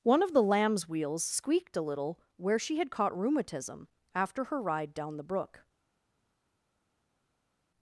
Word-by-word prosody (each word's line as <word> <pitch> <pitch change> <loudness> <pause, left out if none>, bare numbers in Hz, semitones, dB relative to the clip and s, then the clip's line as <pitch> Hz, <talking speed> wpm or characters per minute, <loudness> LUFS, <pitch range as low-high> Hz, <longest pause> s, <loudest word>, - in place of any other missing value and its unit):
One 255 +9 +7
of 390 -4 -1
the 265 - +9
Lamb's 205 -3 +3
wheels 160 0 -1
squeaked 330 - +1
a - - +1
little 150 +1 -4 0.2
where 200 +5 +2
she 310 +8 -2
had 350 - 0
caught 205 -5 0
rheumatism 200 - -2 0.3
after 195 +8 0
her 300 0 -3
ride 155 - -3
down 150 -1 -7
the 150 - -9
brook. 190 +5 -5
195 Hz, 145 wpm, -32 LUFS, 155-255 Hz, 0.3 s, the